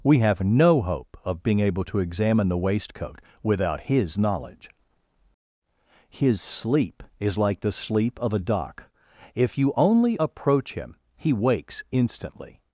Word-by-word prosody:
We 145 +2 +7
have 105 -4 +2
no 140 - +5
hope 90 -5 -6
of 90 -2 -5
being 105 -2 +2
able 100 -2 0
to 95 +2 -4
examine 105 +3 +1
the 90 - -1
waistcoat 95 +2 -4 0.2
without 100 -3 0
his 125 - -1
knowledge. 105 -3 -3 1.4
His 120 -9 +1
sleep - - -2 0.2
is 105 0 -2
like 100 -3 0
the 105 - -1
sleep 110 +4 -2
of 120 -3 -2
a 105 - 0
dock; 90 - -4 0.5
if 125 +3 0
you 140 0 +2
only 230 +4 +4
approach 140 -3 0
him, - - -11 0.2
he 155 - -1
wakes 125 0 -1
instantly. 125 -2 -3
105 Hz, 145 wpm, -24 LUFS, 95-130 Hz, 1.4 s, We